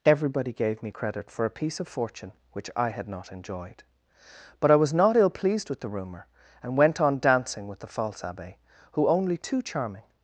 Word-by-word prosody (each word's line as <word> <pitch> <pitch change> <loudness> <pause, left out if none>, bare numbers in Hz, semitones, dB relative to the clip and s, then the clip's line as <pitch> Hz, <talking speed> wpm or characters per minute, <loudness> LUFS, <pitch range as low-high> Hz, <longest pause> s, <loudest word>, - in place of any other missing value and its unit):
Everybody 145 -4 +3
gave 110 -1 -2
me 110 - -7
credit 105 -1 -7
for 115 - -3
a 110 - 0
piece 155 +4 -5
of 180 - -6
fortune 120 -4 -7 0.2
which - - -9
I 120 -1 0
had 110 - -9
not 95 -2 -11
enjoyed, 90 -1 -12 0.8
but 150 - +6
I - - +11
was 155 0 +3
not 205 +7 +5
ill 205 -5 +7
pleased 195 +3 -1
with 140 - -7
the - - -7
rumour, 95 -4 -9 0.4
and 125 +2 -5
went 150 +3 +6
on 140 -3 +3
dancing 125 -6 +2
with 100 -1 -13
the - - -12
false 110 -3 -6
abbé, 90 +1 -10 0.4
who 150 - +3
only 180 +1 +2
too 255 +9 -3
charming. 115 - -6
130 Hz, 205 wpm, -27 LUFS, 105-155 Hz, 0.8 s, I